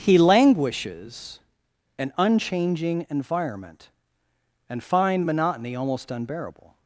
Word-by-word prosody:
He 190 -2 +7
languishes 190 - +3 0.6
an 135 0 -6
unchanging 175 -5 0
environment 135 - -6 0.8
and 120 -1 -8
find 185 +2 +1
monotony 155 -6 -2
almost 130 0 -5
unbearable. 120 -1 -10
165 Hz, 85 wpm, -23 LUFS, 130-180 Hz, 0.8 s, He